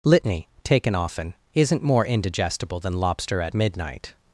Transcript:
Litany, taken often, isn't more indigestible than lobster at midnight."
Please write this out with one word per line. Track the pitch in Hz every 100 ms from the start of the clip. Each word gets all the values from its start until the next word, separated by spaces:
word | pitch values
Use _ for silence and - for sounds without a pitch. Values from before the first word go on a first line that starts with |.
Litany, | 147 170 113 85 - _
taken | - 135 120
often, | 95 85 - 82 - _
isn't | 156 151 160
more | 143 123
indigestible | 110 117 95 87 87 - - 87
than | 92
lobster | 90 90 85 - 98
at | 82
midnight." | 107 110 87 78 64 - _ _